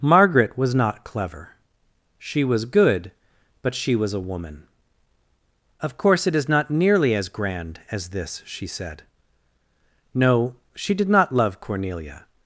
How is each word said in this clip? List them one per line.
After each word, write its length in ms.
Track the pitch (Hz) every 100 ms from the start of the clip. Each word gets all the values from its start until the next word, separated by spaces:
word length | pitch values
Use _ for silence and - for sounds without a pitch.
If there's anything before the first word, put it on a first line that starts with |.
Margaret 540 | 143 175 196 139 110 -
was 160 | 131
not 300 | 127 110 -
clever. 460 | - 107 90 76 - _ _ _ _ _ _ _
She 260 | - 151
was 220 | 135 113
good. 460 | 117 202 185 92 90 _ _ _ _ _
But 120 | 127
she 200 | 123 -
was 160 | 117 104
a 140 | 101
woman.' 380 | 92 92 82 76 78 _ _ _ _ _ _ _ _ _ _ _
Of 140 | 151
course 300 | - 196 180
it 100 | 185
is 140 | 156 135
not 220 | 151 151
nearly 420 | 151 185 202 139
as 160 | 104 90
grand 500 | - 101 90 82 82 -
as 180 | 107 87
this," 320 | 98 82 -
she 220 | - -
said. 380 | 92 - 87 76 _ _ _ _ _ _ _ _ _ _ _
No, 400 | 127 127 120 123 127 _
she 220 | - -
did 120 | 196 196
not 280 | 202 180
love 240 | 123 110 90
Cornelia. 640 | - 98 95 87 76 69 _ _